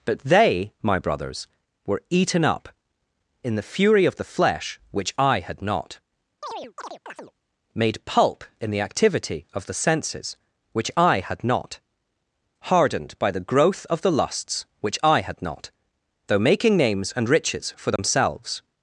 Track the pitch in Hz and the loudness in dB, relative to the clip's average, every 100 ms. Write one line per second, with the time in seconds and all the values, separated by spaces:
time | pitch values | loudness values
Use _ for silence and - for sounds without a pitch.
0 | - 107 135 185 220 90 104 _ 110 92 | -4 -4 2 4 4 2 -4 _ -2 0
1 | 85 73 69 - - _ _ _ - 101 | 0 -4 -6 -10 -16 _ _ _ -4 -4
2 | _ 180 185 175 147 - - _ _ _ | _ 0 2 2 0 -2 -8 _ _ _
3 | _ _ _ _ 127 107 - - 202 214 | _ _ _ _ -4 -4 -4 0 4 6
4 | 160 - 98 - 160 78 - - _ 98 | 4 0 -8 0 2 0 -8 -14 _ -6
5 | 92 - 139 113 85 80 98 98 - - | -4 0 0 0 -4 -8 -4 -4 -6 -18
6 | _ _ _ _ 571 440 269 - - 339 | _ _ _ _ -14 -12 -14 -16 -16 -16
7 | - - 175 _ _ _ _ 110 113 - | -18 -18 -20 _ _ _ _ 0 0 -2
8 | - - 151 - - _ 104 143 202 - | 0 2 2 0 -20 _ -4 -2 -4 2
9 | 220 143 - 82 - 98 - 95 - 160 | 2 2 -4 -10 -8 -10 -8 -2 0 0
10 | - - - - _ _ _ 113 - - | -2 -10 -12 -16 _ _ _ -4 -2 2
11 | 175 113 - 92 117 113 - - _ _ | 2 2 -2 -4 -2 -2 -4 -18 _ _
12 | _ _ _ _ _ _ - 185 135 92 | _ _ _ _ _ _ 0 4 4 0
13 | 76 - 107 92 90 131 165 190 - 165 | -6 -2 -2 -2 0 4 4 2 -6 -2
14 | 196 139 82 - - - - _ 107 - | 0 2 0 -4 -8 -10 -10 _ -6 0
15 | 156 147 92 85 85 69 - _ _ _ | 2 2 0 -8 -8 -10 -14 _ _ _
16 | _ _ - 104 117 - 233 196 123 98 | _ _ 0 2 4 4 4 4 4 0
17 | 95 - 113 151 - - - - - 110 | -4 -2 0 0 -2 -8 -10 -6 -4 -4
18 | 98 139 104 73 - - _ _ | -2 0 0 -2 -10 -12 _ _